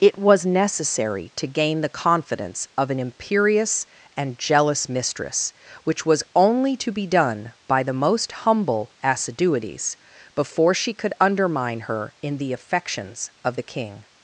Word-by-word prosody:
It 405 Hz, +1 st, +7 dB
was 200 Hz, -2 st, +6 dB
necessary 160 Hz, -, 0 dB
to -, -, -3 dB
gain 155 Hz, +3 st, 0 dB
the 150 Hz, -, -1 dB
confidence 170 Hz, -3 st, -1 dB
of 135 Hz, 0 st, +1 dB
an 135 Hz, -, -2 dB
imperious 205 Hz, -, +1 dB, 0.3 s
and 135 Hz, -3 st, -5 dB
jealous 145 Hz, 0 st, +3 dB
mistress 125 Hz, -2 st, -2 dB, 0.3 s
which 160 Hz, 0 st, -2 dB
was 155 Hz, -2 st, +4 dB
only 255 Hz, +7 st, +4 dB
to 240 Hz, -1 st, -4 dB
be 200 Hz, -2 st, -4 dB
done 120 Hz, -, +1 dB
by 130 Hz, -1 st, +3 dB
the 135 Hz, 0 st, -3 dB
most 205 Hz, -, +1 dB
humble 205 Hz, -, 0 dB
assiduities 130 Hz, -, -1 dB, 0.4 s
before 160 Hz, +5 st, +3 dB
she 240 Hz, -, 0 dB
could 210 Hz, 0 st, -4 dB
undermine 170 Hz, -, +2 dB
her 110 Hz, 0 st, -6 dB
in 145 Hz, -1 st, -5 dB
the 135 Hz, -2 st, -4 dB
affections 175 Hz, +8 st, -4 dB
of -, -, -2 dB
the -, -, -5 dB
King. 105 Hz, 0 st, -10 dB
155 Hz, 145 wpm, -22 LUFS, 130-195 Hz, 0.4 s, It